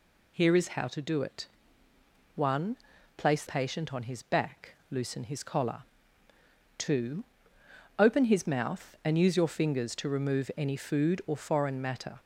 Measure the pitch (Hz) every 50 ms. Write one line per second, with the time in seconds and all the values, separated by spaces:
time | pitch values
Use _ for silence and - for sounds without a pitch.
0 | _ _ _ _ _ _ _ - 170 165 170 180 175 - - - 135 127 - 156
1 | 139 160 160 147 127 - _ - - _ _ _ _ _ _ _ _ _ _ _
2 | _ _ _ _ _ _ _ - 147 135 135 143 165 208 254 _ _ _ - -
3 | - _ _ - - 151 151 147 - - - 143 131 131 - 170 160 147 139 127
4 | 117 117 127 113 - _ - 156 113 123 - _ - - - _ _ _ 135 131
5 | 120 - - 135 123 104 147 131 - - - 151 131 117 - - - _ _ _
6 | _ _ _ _ _ _ _ _ _ _ _ _ _ _ _ - - - 151 123
7 | 117 117 139 185 - _ _ _ _ _ _ _ _ - - - - - _ -
8 | 202 240 - 285 262 220 220 175 - 175 143 123 117 127 190 - - - - _
9 | - 156 156 165 180 190 165 175 170 151 - - 160 156 143 131 120 113 - -
10 | - 147 139 135 139 139 139 135 131 - - - 151 139 139 135 - - 156 143
11 | 147 160 185 190 - - 151 - - - 160 147 143 139 135 131 131 131 127 -
12 | - - - 127 _